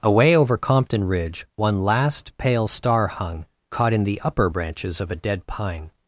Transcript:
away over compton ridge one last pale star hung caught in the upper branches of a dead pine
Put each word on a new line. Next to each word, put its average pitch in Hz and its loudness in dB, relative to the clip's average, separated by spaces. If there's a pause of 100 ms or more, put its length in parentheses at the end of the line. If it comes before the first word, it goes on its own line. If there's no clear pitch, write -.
away 117 6
over 127 4
compton 127 0
ridge 87 -4 (100)
one 104 0
last 127 0
pale 117 0
star 117 0
hung 82 -8 (240)
caught 117 0
in 107 2
the 101 -2
upper 98 0
branches 82 -4
of 87 -6
a 82 -6
dead 98 -4
pine 82 -8 (160)